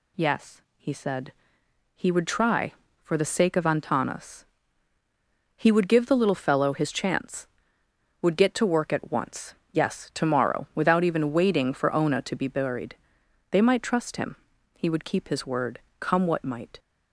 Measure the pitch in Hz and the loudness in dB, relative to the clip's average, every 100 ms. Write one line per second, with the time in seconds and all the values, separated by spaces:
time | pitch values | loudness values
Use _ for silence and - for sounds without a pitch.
0 | _ - 156 139 - - _ _ - 139 | _ -2 0 -2 -6 -20 _ _ -10 -6
1 | 143 131 131 _ _ _ _ _ _ _ | -6 -6 -8 _ _ _ _ _ _ _
2 | 185 175 170 - 233 175 - _ _ _ | 0 0 -2 0 0 0 -4 _ _ _
3 | - 160 156 - 180 185 165 156 - 143 | -4 -2 -2 2 2 2 2 0 0 -2
4 | 127 - - - _ _ _ _ _ _ | -2 -6 -14 -20 _ _ _ _ _ _
5 | _ _ _ _ _ _ 220 214 185 233 | _ _ _ _ _ _ 4 4 4 2
6 | 240 262 220 185 - 139 139 143 147 - | 4 2 2 0 2 2 2 0 -4 -2
7 | 196 - - - - _ _ _ _ _ | -2 -2 -4 -16 -18 _ _ _ _ _
8 | _ _ 175 156 190 - 214 160 151 147 | _ _ -2 2 2 2 2 2 0 -4
9 | - 120 - - - _ _ 156 123 - | -2 -6 -6 -14 -16 _ _ 0 0 -2
10 | - - 160 143 113 - - - 156 170 | -14 -4 0 2 2 -2 -6 0 2 4
11 | 175 160 147 156 196 156 131 139 156 151 | 2 0 0 2 2 2 -2 -2 -2 0
12 | 156 123 - 131 135 139 135 123 - - | 0 0 -4 -6 -4 -4 -4 -6 -10 -14
13 | _ _ _ _ _ 185 233 254 - 240 | _ _ _ _ _ 2 4 2 0 -4
14 | - - 117 - _ _ _ _ 170 160 | -4 -8 -8 -10 _ _ _ _ -2 -2
15 | - 190 - 143 - 123 123 123 _ _ | -2 -6 -4 -6 -4 -4 -4 -8 _ _
16 | - 185 180 156 131 120 - - _ _ | 0 0 2 -2 -4 -8 -12 -20 _ _
17 | _ | _